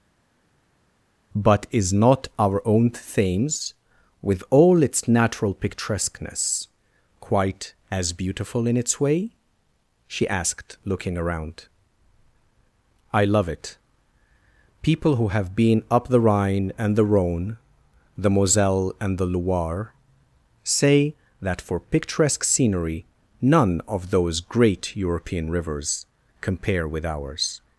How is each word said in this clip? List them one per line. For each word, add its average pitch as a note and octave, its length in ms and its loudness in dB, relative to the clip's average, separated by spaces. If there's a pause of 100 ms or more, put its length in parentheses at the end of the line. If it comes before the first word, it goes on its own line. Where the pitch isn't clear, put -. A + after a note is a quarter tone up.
(1300)
"But G#2 380 2
is F#2+ 200 0
not A#2 360 4 (100)
our G2 300 0
own A2+ 220 4
Thames, A2 840 -2 (480)
with F#2+ 280 -2
all E3+ 320 6
its - 260 -2
natural A#2 460 2
picturesqueness, - 1120 -6 (520)
quite - 560 -2 (160)
as F2+ 220 -4
beautiful F#2+ 520 -4
in A#2+ 100 0
its - 240 -2
way?" D#3+ 300 0 (800)
she - 200 -4
asked, - 560 -6
looking F#2 340 -4
around. E2 480 -6 (1500)
"I G#2 120 4
love G2+ 220 2
it. - 300 -10 (1040)
People D#3 360 2
who A2+ 100 0
have F#2+ 280 -4
been A2 320 4
up B2 200 0
the B2 140 4
Rhine G2 580 2
and G#2 160 0
the G#2+ 100 4
Rhone, F#2+ 520 0 (600)
the G2 120 0
Moselle G2 680 2
and F#2+ 200 -2
the F#2 80 0
Loire, F2+ 680 -2 (680)
say C#3+ 520 2 (240)
that F#2 220 -4
for F2+ 180 -4
picturesque - 640 -2
scenery E2+ 640 0 (340)
none A#2+ 480 2
of F#2 220 -6
those F2 300 0
great A2 560 0
European E2+ 540 -4
rivers D#2+ 580 -6 (340)
compare F2+ 460 -2
with D#2 180 -6
ours." D2+ 560 -8 (160)